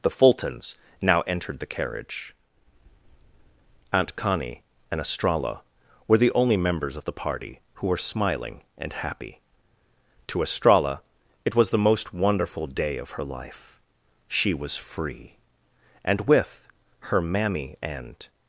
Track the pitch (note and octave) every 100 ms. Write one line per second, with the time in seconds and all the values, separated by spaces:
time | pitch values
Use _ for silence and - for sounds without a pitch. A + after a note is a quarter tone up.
0 | E2 - C3 - D2 A#1+ - - _ _
1 | F#2+ E2+ - F2+ - C#2 - - C2+ A1
2 | - - - _ _ _ _ _ - _
3 | _ - - _ _ _ _ _ _ F#2+
4 | F2 - G#2+ F2+ B1 A#1+ _ _ _ D#2+
5 | C#2+ - F#2+ E2 A#1+ G#1 _ _ _ _
6 | - A2 A#2+ - B2 G2+ F2+ E2+ C#2+ C#2
7 | - - D#2+ C2 G#1 - _ - F#2+ F2+
8 | - A2 G2+ C#2 A1+ A1 _ - - -
9 | D2+ - A1 - _ _ _ _ _ _
10 | _ _ - F2+ D#2 - A#2+ G2 C#2+ C#2
11 | _ _ _ _ - A#2 A2 A2 G#2+ A2
12 | - F2+ G2 G2+ E2+ - D#2 C2+ D2+ C2
13 | B1 - C#2+ B1+ C2 - - - _ _
14 | _ _ _ - G#2+ D2+ C#2+ - - -
15 | D#2 A#1 A#1 _ _ _ _ _ _ _
16 | - G2+ A2 C#3+ - - - _ _ _
17 | - G2+ E2+ G2 G#2+ E2+ C2+ - D#2 C#2
18 | A#1 - - _